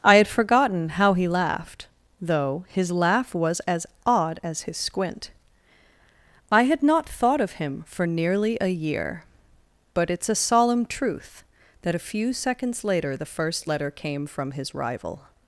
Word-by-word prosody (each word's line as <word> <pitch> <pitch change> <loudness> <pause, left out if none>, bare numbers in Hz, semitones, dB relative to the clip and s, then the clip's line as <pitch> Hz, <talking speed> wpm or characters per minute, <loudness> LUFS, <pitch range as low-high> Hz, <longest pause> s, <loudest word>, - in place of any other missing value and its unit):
I 205 0 +11
had 210 0 +9
forgotten 235 -8 +3
how 200 +4 +4
he 180 -1 +1
laughed, 180 0 -2 0.3
though 155 -3 -1
his 185 -2 -2
laugh 175 +7 +2
was 165 0 0
as 175 0 -2 0.2
odd 195 -10 +2
as 165 -2 -5
his - - -9
squint. - - -4 1.2
I 215 +2 +8
had 295 +4 +2
not 310 +2 +4
thought 255 +5 +2
of 205 -6 -1
him 145 -1 -7
for 180 -2 -2
nearly 190 +7 0
a 195 - 0
year. 155 -4 -4 0.7
But 175 0 +1
it's 175 +4 -2
a 220 - +2
solemn 235 +2 +4
truth - - -5 0.4
that 170 -1 -1
a - - -3
few 225 +7 -3
seconds 250 -2 -3
later 165 -10 -1
the 150 - -8
first 160 +1 -4
letter 145 -2 -2
came 145 -1 -6
from 140 -2 -7
his 135 -1 -8
rival." - - -6
180 Hz, 165 wpm, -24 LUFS, 160-230 Hz, 1.2 s, I